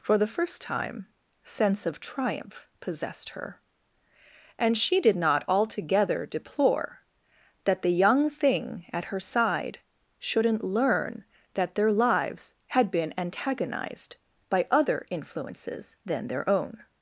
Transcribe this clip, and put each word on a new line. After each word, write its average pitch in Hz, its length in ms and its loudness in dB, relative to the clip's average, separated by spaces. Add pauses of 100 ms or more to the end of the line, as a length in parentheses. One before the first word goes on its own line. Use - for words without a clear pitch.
For 214 160 2
the 208 100 2
first 339 340 -4
time 127 460 -6 (360)
sense 202 420 0
of 165 140 -2
triumph - 680 -8 (120)
possessed - 500 -6
her, - 320 -12 (960)
and 226 200 2
she 359 220 2
did 247 160 6
not 156 300 2
altogether 190 800 2
deplore - 760 0 (640)
that 185 180 2
the 180 100 2
young 233 380 4
thing 208 600 0
at 175 140 -4
her 190 140 -6
side 196 600 -2 (400)
shouldn't 220 440 0
learn 196 600 0 (300)
that 185 220 -2
their 214 160 4
lives 208 640 0 (140)
had 240 220 2
been 165 280 -2
antagonized - 960 -4 (340)
by 185 200 2
other 277 400 2
influences - 840 -8 (100)
than 147 220 -4
their 131 200 -2
own. 175 360 0 (180)